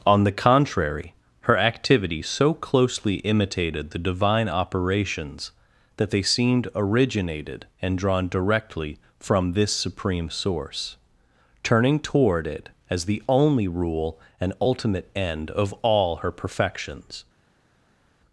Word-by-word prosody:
On 100 Hz, 0 st, +6 dB
the 100 Hz, -, +4 dB
contrary 125 Hz, -, +2 dB, 0.3 s
her -, -, +5 dB
activity 110 Hz, -, +2 dB
so 145 Hz, -, +2 dB
closely 125 Hz, -8 st, +1 dB
imitated 90 Hz, -7 st, -1 dB
the -, -, -7 dB
divine 100 Hz, +5 st, +1 dB
operations 95 Hz, -4 st, -2 dB, 0.5 s
that -, -, 0 dB
they 100 Hz, -, +1 dB
seemed 125 Hz, +3 st, +3 dB
originated 100 Hz, -, -1 dB, 0.2 s
and 95 Hz, 0 st, -1 dB
drawn 95 Hz, -1 st, 0 dB
directly 95 Hz, -5 st, -2 dB, 0.2 s
from 90 Hz, -2 st, 0 dB
this 105 Hz, +1 st, +2 dB
supreme 90 Hz, -3 st, -3 dB
Source, -, -, -4 dB, 0.7 s
turning 125 Hz, +6 st, +4 dB
toward 130 Hz, -, +2 dB
it -, -, -8 dB, 0.2 s
as 90 Hz, -1 st, -1 dB
the 105 Hz, +1 st, -3 dB
only 130 Hz, -5 st, +4 dB
rule 80 Hz, -2 st, -3 dB, 0.2 s
and 90 Hz, +1 st, -2 dB
ultimate 115 Hz, -7 st, -1 dB
end 80 Hz, -5 st, -4 dB
of 100 Hz, -1 st, -2 dB
all 100 Hz, -8 st, +3 dB
her -, -, -3 dB
perfections. -, -, -6 dB
100 Hz, 120 wpm, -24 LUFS, 90-115 Hz, 0.7 s, On